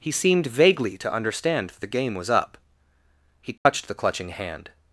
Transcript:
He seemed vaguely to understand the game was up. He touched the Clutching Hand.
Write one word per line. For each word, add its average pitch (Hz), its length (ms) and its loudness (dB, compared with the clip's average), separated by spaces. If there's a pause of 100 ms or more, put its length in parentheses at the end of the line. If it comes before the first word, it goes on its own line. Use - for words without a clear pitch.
He - 80 -6
seemed 180 380 2
vaguely 123 500 4
to - 180 -6
understand 113 680 -2
the - 40 -6
game 123 300 -4
was 90 140 -6
up. 113 280 0 (840)
He - 100 -12
touched - 380 2
the - 40 -8
Clutching 92 360 -4
Hand. 87 420 -10 (220)